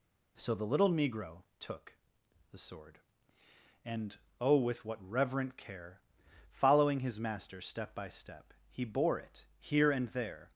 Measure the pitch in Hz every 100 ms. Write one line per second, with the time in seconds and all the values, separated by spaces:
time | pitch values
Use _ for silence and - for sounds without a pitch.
0 | _ _ _ - - 104 107 143 196 165
1 | 143 110 87 85 _ _ - 87 - _
2 | _ _ _ _ _ 92 - 85 78 82
3 | _ _ _ _ _ - _ _ 120 113
4 | 107 - _ _ 127 147 120 117 107 110
5 | 95 117 135 135 131 - - 95 87 95
6 | _ _ _ - - - 135 147 147 139
7 | 127 107 113 101 - 92 - - 107 -
8 | 98 - - 78 - - _ - 120 117
9 | 156 101 - - - _ - 147 151 135
10 | 120 127 107 76 78